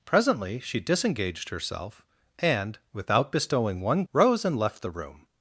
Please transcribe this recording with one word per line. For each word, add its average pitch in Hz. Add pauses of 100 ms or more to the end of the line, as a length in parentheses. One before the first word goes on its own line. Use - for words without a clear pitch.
Presently 127
she -
disengaged 104
herself, 87 (340)
and, 110 (140)
without 104
bestowing 113
one 139
rose 220
and 165
left 107
the 92
room. 76 (140)